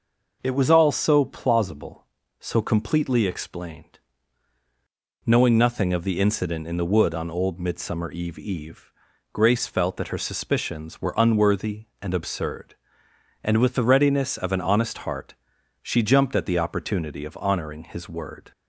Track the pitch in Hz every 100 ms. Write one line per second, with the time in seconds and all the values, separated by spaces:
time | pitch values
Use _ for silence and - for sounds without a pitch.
0 | _ _ _ _ 131 127 131 165 156 -
1 | - 147 131 - 131 113 95 73 78 -
2 | _ _ _ _ - 117 - 107 - 156
3 | 143 123 98 - - 87 87 80 - _
4 | _ _ _ _ _ _ _ _ _ _
5 | _ _ - 120 123 113 120 - 90 90
6 | 87 90 101 - 85 82 78 85 87 107
7 | 92 82 82 82 95 87 90 85 - 85
8 | 85 82 87 82 73 87 76 - _ _
9 | _ _ _ - 113 123 - - 90 -
10 | 92 87 - 98 - 135 - 78 80 -
11 | 92 107 117 107 104 101 110 107 - _
12 | 95 87 - - 80 69 - _ _ _
13 | _ _ _ _ 110 110 127 131 117 135
14 | 143 139 135 - 92 92 90 104 113 -
15 | - 69 - _ _ _ _ _ - 120
16 | 107 135 135 101 87 87 82 90 - 95
17 | 78 73 73 - 98 95 78 76 80 90
18 | - 82 73 - - _